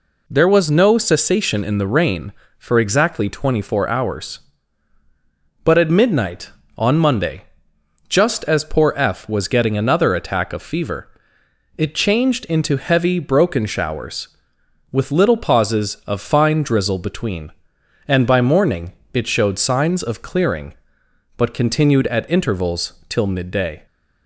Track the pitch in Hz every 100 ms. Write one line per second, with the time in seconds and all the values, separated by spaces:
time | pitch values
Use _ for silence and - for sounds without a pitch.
0 | _ _ _ 127 180 202 156 151 202 226
1 | - 151 - 196 - 104 95 101 98 131
2 | 165 90 87 - _ _ - 117 104 123
3 | 170 - 101 - 139 120 95 107 92 120
4 | 117 69 - - _ _ _ _ _ _
5 | _ _ _ _ _ _ - 165 160 175
6 | 247 151 95 90 - _ _ - 113 156
7 | 156 113 85 67 - _ _ _ _ _
8 | _ 180 233 - - 156 - - 151 -
9 | 127 90 - 104 95 120 113 104 110 170
10 | 143 90 - 92 90 82 - 170 131 76
11 | - _ _ _ _ _ _ - 151 -
12 | - 220 262 240 - 160 - 139 - 170
13 | 175 180 143 135 170 127 104 - 80 78
14 | 64 - - _ _ _ _ _ _ 135
15 | 131 151 208 233 - 123 104 110 104 -
16 | - 101 - 147 156 156 143 110 95 95
17 | 98 - 113 87 76 - _ _ _ _
18 | - 135 123 127 123 170 185 87 85 -
19 | _ 123 117 - 104 98 - 127 156 180
20 | - 110 - 180 170 80 73 - _ _
21 | _ _ _ - 120 - 120 - 147 139
22 | - 117 - 175 127 92 90 87 - -
23 | _ - 101 90 90 101 87 78 _ _
24 | _ _